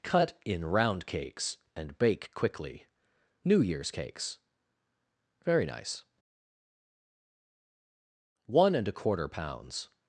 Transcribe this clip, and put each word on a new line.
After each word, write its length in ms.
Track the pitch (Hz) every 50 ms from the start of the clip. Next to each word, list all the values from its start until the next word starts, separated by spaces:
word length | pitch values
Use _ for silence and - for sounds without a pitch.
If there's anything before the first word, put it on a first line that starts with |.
| -
Cut 360 | - - 175 170 160 - _ _
in 200 | 110 98 85 82
round 400 | 80 90 107 113 113 98 90 -
cakes 520 | - - 80 71 62 - - - - - _ _ _ _
and 220 | 80 80 71 71
bake 360 | _ 123 117 95 - - - _
quickly. 540 | - - - - - 78 67 - - - _ _ _ _ _ _ _ _ _ _ _ _
NEW 180 | 170 208 202
YEAR'S 300 | 123 90 80 69 69 -
CAKES. 500 | - 92 71 - _ - - - - _ _ _ _ _ _ _ _ _ _ _ _ _ _ _ _ _ _ _ _ _ _
(Very 200 | 175 170 160 95
nice.) 380 | 73 60 - - - - - - _ _ _ _ _ _ _ _ _ _ _ _ _ _ _ _ _ _ _ _ _ _ _ _ _ _ _ _ _ _ _ _ _ _ _ _ _ _ _ _ _ _ _ _ _ _ _ _
One 300 | - 110 156 185 202 180
and 120 | 131 101
a 60 | 101 -
quarter 340 | - - 113 101 85 76
pounds. 600 | 67 - - 78 73 67 57 58 65 - - - - _ _ _